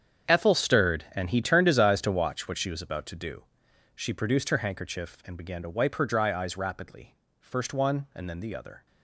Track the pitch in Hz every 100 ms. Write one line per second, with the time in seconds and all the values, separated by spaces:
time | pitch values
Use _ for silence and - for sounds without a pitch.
0 | _ _ - 170 220 180 - 120 90 80
1 | - - 90 120 - 170 180 127 104 101
2 | 104 92 80 - - 90 92 85 85 76
3 | - 85 87 64 _ _ _ _ _ -
4 | - 107 107 135 - 143 104 95 - -
5 | 85 - - 87 85 87 85 92 139 -
6 | 131 117 107 90 90 95 95 92 92 -
7 | 60 _ _ _ _ 127 123 139 135 143
8 | 139 - 90 85 110 69 58 - _ _